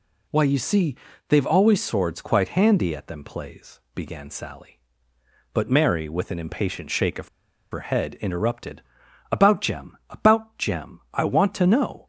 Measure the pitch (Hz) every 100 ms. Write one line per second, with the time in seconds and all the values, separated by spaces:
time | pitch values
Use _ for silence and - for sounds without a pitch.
0 | _ _ _ 151 147 139 - 208 170 -
1 | - - _ 151 135 170 214 208 - 104
2 | 87 - - 110 92 - 214 196 90 73
3 | - 78 73 - 69 60 - - _ -
4 | 76 78 71 - 73 71 - _ _ _
5 | _ _ _ _ _ - - 135 147 85
6 | 80 82 - 85 82 - 98 - 78 -
7 | 92 - - _ _ _ _ 82 - 127
8 | 82 - 101 87 110 120 - - _ _
9 | _ _ _ 107 196 208 - 78 65 -
10 | _ - 110 - - - - 87 - -
11 | _ - 104 131 196 - 180 247 247 -